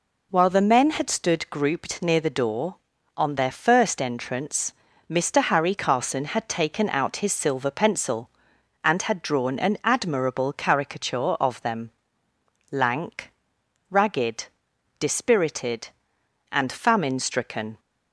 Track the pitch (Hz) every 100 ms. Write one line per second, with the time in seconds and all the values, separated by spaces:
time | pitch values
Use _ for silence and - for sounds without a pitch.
0 | _ _ _ 185 180 190 202 233 294 -
1 | 294 - 180 165 - 147 143 165 - -
2 | 175 165 156 131 117 110 165 - _ _
3 | _ - 151 139 131 - - 247 208 -
4 | 127 120 - 127 147 - - _ _ _
5 | _ 165 - 277 - 185 170 202 - 127
6 | - 135 147 139 - - 156 - 208 139
7 | 131 - 202 - 156 131 135 - 214 170
8 | - 113 117 _ _ _ _ _ 156 175
9 | - 185 - 147 127 135 196 208 - 247
10 | 185 139 131 131 135 - - 143 139 139
11 | - 127 147 175 135 117 120 113 117 _
12 | _ _ _ _ _ _ _ 139 123 131
13 | 175 - - _ _ _ _ _ _ 190
14 | 208 139 117 110 - _ _ _ _ _
15 | 151 - - 220 156 - 123 117 - _
16 | _ _ _ _ _ 143 127 - 233 220
17 | 143 131 - 131 - 117 110 110 _ _
18 | _